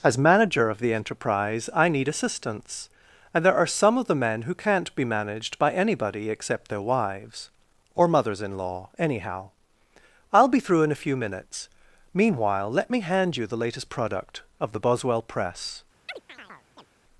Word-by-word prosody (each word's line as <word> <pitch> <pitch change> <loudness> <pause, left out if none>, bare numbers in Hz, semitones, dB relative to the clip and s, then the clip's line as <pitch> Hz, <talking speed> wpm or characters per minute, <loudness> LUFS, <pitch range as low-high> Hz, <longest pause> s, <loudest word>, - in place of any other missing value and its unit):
As 140 -6 +4
manager 170 - +6
of 110 -2 -4
the 120 -2 0
enterprise 105 +1 -3
I 160 0 +6
need 140 -5 0
assistance, 150 - -5 0.5
and 170 +1 +2
there 190 - +7
are 175 - +4
some 215 +9 +4
of 250 - -3
the 185 - +2
men 115 -4 -1
who 180 - -5
can't 200 -2 0
be 140 - -1
managed 110 -1 -4
by 150 0 +4
anybody 110 - -1
except 110 - -5
their 105 -1 -5
wives, 105 -4 -3 0.5
or 175 - +6
mothers 130 - +1
in 100 -2 -7
law, 90 0 -8
anyhow. 105 - -4 0.8
I'll 255 - +9
be 275 0 +3
through 175 -7 +2
in 155 -1 +3
a 145 - -5
few 145 -5 -1
minutes. 105 -7 -7 0.5
Meanwhile 110 - +2
let - - 0
me 250 0 0
hand 185 - 0
you 120 - -3
the 115 +1 -5
latest 115 0 -5
product - - -6 0.2
of - - -4
the 110 - -7
Boswell 120 0 +1
press." 90 -5 -7
125 Hz, 170 wpm, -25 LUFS, 105-175 Hz, 0.8 s, I'll